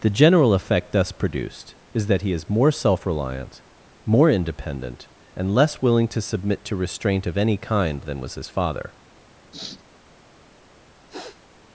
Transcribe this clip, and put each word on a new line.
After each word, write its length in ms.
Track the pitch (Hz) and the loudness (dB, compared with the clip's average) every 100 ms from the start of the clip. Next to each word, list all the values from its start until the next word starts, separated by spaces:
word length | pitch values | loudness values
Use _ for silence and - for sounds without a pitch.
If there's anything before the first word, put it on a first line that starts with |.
The 80 | 110 | 0
general 460 | 104 151 180 127 | 4 6 6 4
effect 380 | 95 - 101 - | 2 2 -2 0
thus 180 | 101 90 | 0 0
produced 640 | - 92 71 53 - - - _ | -2 -4 -4 -8 -12 -20 -20 _
is 140 | 117 104 | -4 0
that 160 | 95 | 0
he 80 | 101 | 0
is 180 | 85 80 | -4 -2
more 220 | 107 143 | 2 2
self 340 | 147 113 92 | 2 0 0
reliant, 560 | 95 78 65 65 65 - - _ - _ | 0 -4 -4 -6 -10 -16 -20 _ -20 _
more 280 | - 110 160 | 2 4 6
independent, 800 | 101 82 76 80 69 64 60 - _ _ | 4 0 -6 -8 -8 -10 -12 -20 _ _
and 180 | - 95 | -6 0
less 300 | 107 156 - | 2 2 2
willing 240 | 127 117 113 | 2 2 2
to 140 | 117 | -2
submit 420 | - 98 101 101 | -4 -4 -2 -4
to 100 | - | -4
restraint 520 | 98 90 - 107 95 92 | -4 -4 -2 -2 0 -2
of 100 | 90 | -2
any 200 | 110 101 | 0 -2
kind 440 | - 107 85 71 | -2 -2 0 -4
than 180 | 78 69 | -8 -8
was 160 | 64 | -8
his 140 | - 67 | -12 -8
father. 460 | - 85 58 - - - _ _ - _ - - - _ _ _ - _ _ _ _ _ - _ _ _ - - - _ - _ | -4 -4 -4 -12 -18 -20 _ _ -20 _ -16 -16 -16 _ _ _ -20 _ _ _ _ _ -20 _ _ _ -18 -18 -20 _ -20 _